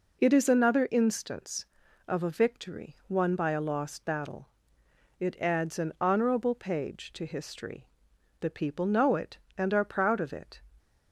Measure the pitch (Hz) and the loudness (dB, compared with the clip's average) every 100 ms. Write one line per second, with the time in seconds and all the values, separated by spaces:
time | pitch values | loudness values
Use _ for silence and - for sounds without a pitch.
0 | _ _ 247 277 254 247 233 254 254 240 | _ _ 6 6 6 4 4 4 2 2
1 | 226 - - 131 - - - _ _ _ | 2 0 -8 -12 -8 -12 -12 _ _ _
2 | - 180 175 160 233 _ - - - - | -4 -2 -2 2 0 _ -14 -12 -14 -18
3 | - 190 180 185 160 151 151 147 147 - | -4 0 2 2 0 0 -2 -4 -6 -8
4 | - 151 143 - - _ _ _ _ _ | -4 -4 -6 -12 -18 _ _ _ _ _
5 | _ _ 185 - 175 170 165 - 160 - | _ _ -6 -2 0 0 -2 -2 -4 0
6 | 180 202 240 247 240 240 185 160 135 - | 2 2 2 2 0 -4 -4 -4 -4 -8
7 | - - 160 151 - - - - - _ | -16 -10 -8 -8 -10 -12 -12 -12 -18 _
8 | _ _ _ _ 160 - 147 160 185 214 | _ _ _ _ -6 -2 -4 -2 0 4
9 | 277 170 - - _ - 190 208 208 - | 4 2 -2 -16 _ -4 0 0 0 0
10 | 190 220 151 82 - - - - _ _ | 2 2 -2 -6 -12 -20 -20 -20 _ _
11 | _ | _